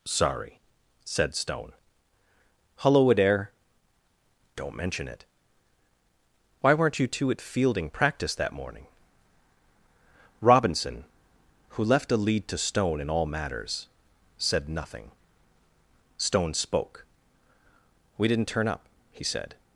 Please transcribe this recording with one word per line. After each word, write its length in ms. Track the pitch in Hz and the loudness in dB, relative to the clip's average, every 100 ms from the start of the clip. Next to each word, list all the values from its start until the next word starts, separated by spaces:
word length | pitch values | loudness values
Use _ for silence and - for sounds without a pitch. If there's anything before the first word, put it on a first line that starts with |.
"Sorry," 540 | - - 156 - 53 - _ _ _ _ | -4 0 0 0 -10 -16 _ _ _ _
said 320 | - - 76 | -8 -2 -2
Stone. 380 | - - 64 - - _ _ _ _ _ _ _ _ _ - | -2 -6 -8 -10 -20 _ _ _ _ _ _ _ _ _ 0
"Hullo, 320 | 139 139 131 | 4 6 6
Adair!" 400 | 104 98 101 101 _ _ _ _ _ _ _ _ _ _ | 6 6 4 -2 _ _ _ _ _ _ _ _ _ _
"Don't 200 | - 69 | -10 -10
mention 320 | 57 90 - 67 | -6 -6 -6 -10
it. 180 | 60 - _ _ _ _ _ _ _ _ _ _ _ _ _ | -12 -20 _ _ _ _ _ _ _ _ _ _ _ _ _
Why 120 | 131 | 4
weren't 260 | 151 160 - | 4 2 2
you 80 | 127 | -2
two 240 | - 135 | 0 -2
at 100 | 120 | -2
fielding 480 | - 123 131 101 76 | -4 0 2 2 -4
practice 460 | - 147 - 85 | 0 0 0 -6
that 180 | - 67 | -4 -4
morning?" 340 | 69 64 55 - _ _ _ _ _ _ _ _ _ _ _ _ - - _ | -6 -12 -14 -20 _ _ _ _ _ _ _ _ _ _ _ _ -20 -20 _
Robinson, 640 | 110 123 95 78 67 58 - _ _ _ _ _ _ | 6 6 6 -4 -8 -10 -16 _ _ _ _ _ _
who 140 | - | -6
left 280 | 110 139 - | 0 0 0
a 60 | 117 | -2
lead 300 | 104 110 - | 0 -2 -4
to 100 | 90 | -6
Stone 420 | - 107 92 76 | -4 -2 -2 -2
in 100 | 71 | -2
all 160 | 82 | -2
matters, 600 | 80 78 71 60 52 - - _ _ _ _ _ | -2 -4 -6 -8 -8 -10 -12 _ _ _ _ _
said 300 | - 85 71 | -2 -2 -2
nothing. 440 | 80 71 57 53 _ _ _ _ _ _ _ _ _ _ - | -8 -8 -14 -16 _ _ _ _ _ _ _ _ _ _ -6
Stone 360 | - 101 82 | 0 0 0
spoke. 520 | 78 - 98 - - - _ _ _ _ _ _ _ _ _ _ - | -4 -2 -2 -2 -12 -20 _ _ _ _ _ _ _ _ _ _ -2
"We 100 | 110 | 0
didn't 200 | 113 107 | 2 0
turn 200 | 117 110 | -2 -2
up," 200 | 85 _ _ _ | -4 _ _ _
he 120 | - | -10
said. 320 | - 53 50 - _ | -6 -6 -10 -16 _